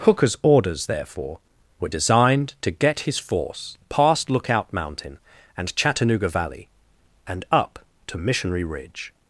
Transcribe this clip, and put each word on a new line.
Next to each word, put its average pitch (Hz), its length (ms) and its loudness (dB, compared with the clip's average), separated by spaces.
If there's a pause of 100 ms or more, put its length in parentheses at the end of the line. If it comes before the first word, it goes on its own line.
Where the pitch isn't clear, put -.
Hooker's 190 400 4
orders, 104 460 4
therefore, 73 540 -8 (420)
were 87 80 -4
designed 123 720 2
to - 80 -2
get 143 320 0
his - 160 -4
force - 600 -6 (100)
past 151 420 2
Lookout 120 440 -2
Mountain 76 460 -8 (360)
and 90 180 -6
Chattanooga 117 540 2
Valley, 85 400 -4 (580)
and 92 240 -8
up - 300 0 (280)
to - 100 -10
Missionary 90 480 -2
Ridge. - 480 -10 (160)